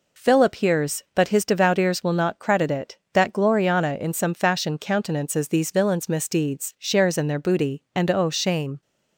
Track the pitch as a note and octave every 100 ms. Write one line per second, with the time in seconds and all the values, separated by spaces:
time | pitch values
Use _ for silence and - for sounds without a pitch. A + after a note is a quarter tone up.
0 | _ _ - C4 A#3 - F#3+ D#3+ D3 -
1 | _ - F3+ G#3 - F#3 F#3 F3+ F#3 F3+
2 | F3 E3+ E3+ - - G3 D#3 C#3 - -
3 | _ F#3 F#3+ - G3+ A3 F#3 F3+ D#3 C#3+
4 | D#3 E3 F3 E3+ F3+ F#3 E3+ D3+ - G3+
5 | G3 D3+ C#3+ D#3 D3 D#3+ D#3+ F#3 G3+ F3
6 | - D#3+ - E3+ D3 C#3 - _ - G3+
7 | F#3 E3 D3 D3 D#3+ F3+ C#3+ C#3 _ F3+
8 | F3 F#3+ E3+ - F#3+ E3+ C#3 C#3 _ _
9 | _